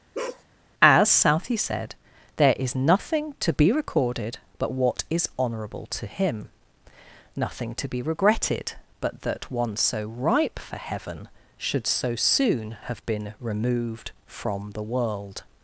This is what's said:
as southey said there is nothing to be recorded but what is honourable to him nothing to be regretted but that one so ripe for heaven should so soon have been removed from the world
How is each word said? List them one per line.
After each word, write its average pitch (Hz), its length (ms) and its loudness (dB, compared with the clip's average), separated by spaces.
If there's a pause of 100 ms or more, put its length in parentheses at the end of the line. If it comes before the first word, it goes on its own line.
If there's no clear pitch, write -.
(840)
as 156 260 8
southey 165 480 2
said 110 380 -4 (420)
there 139 220 6
is 127 160 -2
nothing 208 680 2
to 160 120 2
be 170 200 6
recorded 123 640 0 (200)
but - 140 -2
what 127 360 0
is 170 200 0 (100)
honourable 110 480 -4
to - 200 -8
him 131 420 -2 (880)
nothing 117 400 -4
to - 100 -6
be 123 160 -4
regretted 165 720 2 (260)
but - 240 -4
that - 300 -4
one 117 240 0
so 107 340 -2
ripe 165 480 0
for - 180 -10
heaven - 520 -8 (280)
should - 300 -2
so 120 300 0
soon 117 600 0 (100)
have - 200 -6
been 104 320 -2
removed 117 720 -2 (160)
from 101 480 -4
the 107 80 -4
world 107 640 -2 (180)